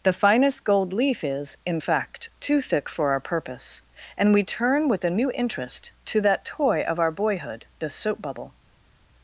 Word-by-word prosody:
The 190 Hz, -1 st, +3 dB
finest 245 Hz, +7 st, +5 dB
gold 195 Hz, -3 st, +2 dB
leaf 255 Hz, +2 st, +1 dB
is, 140 Hz, 0 st, -4 dB
in 170 Hz, -2 st, -2 dB
fact, 460 Hz, -, -2 dB
too 290 Hz, 0 st, +2 dB
thick 150 Hz, -, -1 dB
for 145 Hz, -4 st, -1 dB
our 135 Hz, -, +2 dB
purpose, 135 Hz, -4 st, -4 dB, 0.3 s
and 210 Hz, +1 st, +5 dB
we 205 Hz, -1 st, +5 dB
turn 260 Hz, +9 st, +1 dB
with 195 Hz, -9 st, 0 dB
a 175 Hz, -, +2 dB
new 245 Hz, +8 st, 0 dB
interest 230 Hz, -, -2 dB
to 215 Hz, -, +2 dB
that 200 Hz, -2 st, +2 dB
toy 290 Hz, -4 st, +1 dB
of 165 Hz, +1 st, -2 dB
our 165 Hz, -1 st, +3 dB
boyhood 190 Hz, -, -3 dB
the 155 Hz, -, -4 dB
soap 215 Hz, +9 st, 0 dB
bubble. 135 Hz, -3 st, -9 dB
200 Hz, 180 wpm, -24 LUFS, 160-240 Hz, 0.3 s, finest